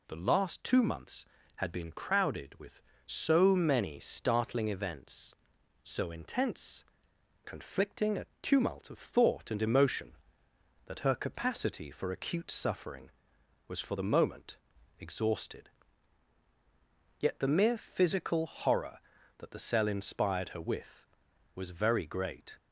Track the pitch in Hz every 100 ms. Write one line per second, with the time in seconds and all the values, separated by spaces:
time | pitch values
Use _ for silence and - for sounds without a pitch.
0 | - 80 92 170 185 - - 254 208 71
1 | - - - _ _ - 92 87 82 -
2 | - 202 180 92 69 - 71 - _ _
3 | - - - 165 190 185 165 131 92 73
4 | - - - 117 117 123 110 95 95 73
5 | - - - - _ _ _ _ - -
6 | 87 82 82 - 262 - - - - _
7 | _ _ _ _ - 78 - - 202 -
8 | 214 196 - _ - 277 214 73 - -
9 | - - 226 82 - 107 110 127 139 -
10 | 60 - _ _ _ _ _ _ - -
11 | 135 123 135 - 254 233 101 - 73 -
12 | 92 92 - 170 - - 117 90 - 67
13 | 67 _ _ _ _ _ _ 92 - 98
14 | 98 147 127 65 - - _ _ - _
15 | 85 - 110 107 - - - _ _ _
16 | _ _ _ _ _ _ _ _ _ _
17 | _ _ 147 - 135 160 220 233 - -
18 | 175 180 - 165 160 - - 107 71 -
19 | _ _ - - - 104 - 113 107 101
20 | - - 104 92 90 - 87 107 - -
21 | _ _ _ _ _ - 92 85 107 117
22 | 78 92 92 65 - - _